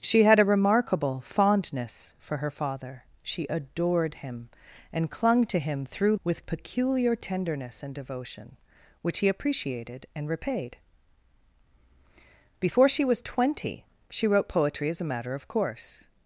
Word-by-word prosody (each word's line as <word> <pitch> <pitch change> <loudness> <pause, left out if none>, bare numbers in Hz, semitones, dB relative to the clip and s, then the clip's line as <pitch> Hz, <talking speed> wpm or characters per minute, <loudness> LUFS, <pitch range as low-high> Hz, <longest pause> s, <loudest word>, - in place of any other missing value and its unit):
She 225 0 +7
had 215 0 +9
a 210 - +8
remarkable 200 - +2
fondness 190 - +1
for 150 - -6
her 150 +1 -3
father, 135 -3 -7 0.2
she 165 - -3
adored 165 +1 -1
him, 120 -3 -11 0.4
and 165 -1 -2
clung 230 +1 +4
to 190 -4 0
him 145 -3 -4
through 205 +10 +1
with 170 -1 -3
peculiar 245 +7 0
tenderness 160 - -4
and 140 -1 -8
devotion, 130 -2 -10 0.5
which 170 0 0
he 200 - +2
appreciated 135 - -2
and 150 -1 -6
repaid. 245 +11 -4 1.8
Before 250 +9 +6
she 290 +2 +5
was 245 -3 +2
twenty 255 +5 -2 0.2
she 220 - +1
wrote 200 -1 +3
poetry 145 0 0
as 170 +2 -2
a 160 - -4
matter 125 +1 -4
of 140 - -11
course. - - -4
165 Hz, 140 wpm, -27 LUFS, 135-215 Hz, 1.8 s, had